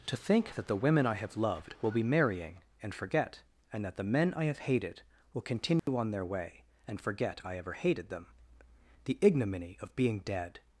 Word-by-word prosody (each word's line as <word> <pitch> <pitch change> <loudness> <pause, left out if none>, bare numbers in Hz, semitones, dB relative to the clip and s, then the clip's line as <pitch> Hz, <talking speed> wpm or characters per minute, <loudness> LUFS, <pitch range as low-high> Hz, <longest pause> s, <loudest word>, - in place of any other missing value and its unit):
To - - -1
think 220 +3 +3
that - - -6
the 105 - +1
women 140 +6 +5
I 115 - +3
have 105 -1 -7
loved 105 -7 -2
will 110 - +1
be 115 +1 +2
marrying 95 - +2 0.2
and - - -8
forget, - - -1 0.3
and 105 -2 -5
that 95 - -8
the 100 - -4
men 150 - +3
I 160 - -1
have 150 -2 -1
hated 130 -4 -1 0.3
will - - -4
continue 140 +4 +1
on 115 -3 0
their 100 -2 -3
way 90 -7 -6 0.2
and - - -7
forget - - -3
I 90 0 -6
ever 90 - -8
hated 175 -2 0
them 90 -1 -9 0.8
the 130 - -1
ignominy 100 - +3
of - - -12
being 120 -5 +2
dead! 90 -3 -6
110 Hz, 200 wpm, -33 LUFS, 95-140 Hz, 0.8 s, women